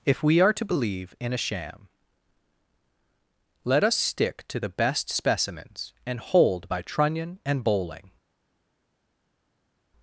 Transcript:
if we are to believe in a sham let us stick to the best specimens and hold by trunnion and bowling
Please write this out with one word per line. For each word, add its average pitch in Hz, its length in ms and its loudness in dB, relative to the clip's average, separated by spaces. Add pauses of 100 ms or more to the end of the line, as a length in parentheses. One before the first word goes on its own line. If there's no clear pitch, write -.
if - 200 2
we 156 160 6
are 196 140 6
to 214 120 -4
believe 107 540 -2
in 120 120 -4
a 123 60 -2
sham 90 500 -6 (1800)
let 139 200 4
us 226 120 2
stick - 520 -2
to 127 120 -6
the 104 100 -4
best 117 420 -2
specimens - 800 -4 (140)
and 123 120 -6
hold 117 500 4
by 90 120 -4
trunnion 160 640 -2
and 143 160 0
bowling 98 500 -2 (1900)